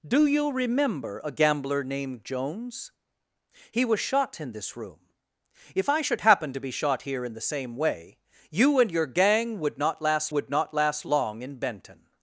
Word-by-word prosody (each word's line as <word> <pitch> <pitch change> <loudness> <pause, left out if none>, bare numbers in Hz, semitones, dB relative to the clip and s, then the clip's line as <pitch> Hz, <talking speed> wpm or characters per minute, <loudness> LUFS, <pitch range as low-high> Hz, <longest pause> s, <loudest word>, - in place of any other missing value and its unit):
"Do 295 - +5
you 295 0 +2
remember 250 - -1
a 150 - -4
gambler 145 -1 +2
named 135 -3 -6
Jones? 200 - -6 0.8
He 250 +2 +2
was 225 -3 +2
shot 270 - 0
in 140 -5 -7
this 110 -2 -7
room... 105 -9 -11 0.8
If 190 - 0
I 305 +2 +3
should 240 -6 -1
happen 185 -10 +6
to 135 - -5
be 135 -1 -6
shot 135 0 -1
here 135 -3 -4
in 120 -2 -6
the 110 0 -4
same 130 -5 -4
way 145 - -2 0.3
you 260 - +4
and 240 -3 +6
your 165 -2 0
gang 210 - +3
would 150 -3 -2
not 145 +2 -1
last 155 0 +1
would 145 -2 -2
not 145 +2 0
last 150 0 0
long 120 -5 -1
in 135 0 -10
Benton!" 120 -8 -8
150 Hz, 185 wpm, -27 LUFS, 135-225 Hz, 0.8 s, happen